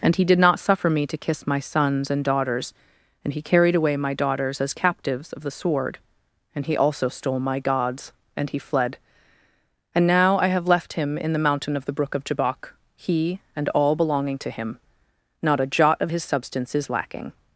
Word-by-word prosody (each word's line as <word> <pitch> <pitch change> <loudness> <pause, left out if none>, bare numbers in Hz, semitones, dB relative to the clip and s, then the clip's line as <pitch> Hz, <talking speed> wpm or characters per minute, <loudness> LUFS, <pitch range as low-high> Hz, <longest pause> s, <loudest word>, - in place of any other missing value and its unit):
And 170 - +4
he 185 - +3
did 180 0 +6
not 180 -1 +7
suffer 195 -3 +2
me 150 -2 +1
to 155 - -6
kiss 155 0 -4
my 140 0 0
sons 140 -1 0
and 140 0 -1
daughters, 135 -3 -1 0.5
and 145 - -3
he 150 - -5
carried 175 +3 +5
away 155 -4 +2
my 140 -1 -2
daughters 135 0 -1
as 135 +1 -1
captives 150 -5 -1
of 145 - -12
the 145 - -4
sword, 145 -2 -2 0.6
and 145 -2 -4
he 155 - 0
also 140 -3 +2
stole 130 +1 -4
my 135 +1 -2
gods, 130 -1 -2 0.2
and 145 - -3
he 145 - -4
fled. 135 -3 -1 1.0
And 175 0 +4
now 185 +2 +5
I 185 - +4
have 185 -1 0
left 175 -1 +3
him 150 -2 -2
in 160 - -2
the 155 - 0
mountain 145 -1 0
of 140 - -8
the 140 - -4
brook 145 0 -3
of 140 - -3
Jabbok, - - -3 0.2
he 175 +2 -2
and 145 -1 -2
all 145 +1 +3
belonging 140 -4 0
to - - -6
him, 110 0 -7 0.6
not 150 -3 +2
a 135 - +2
jot 155 +3 +4
of 165 - -2
his 170 0 -3
substance 130 -1 -4
is 145 -2 -1
lacking. - - -5
145 Hz, 205 wpm, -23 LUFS, 135-165 Hz, 1.0 s, not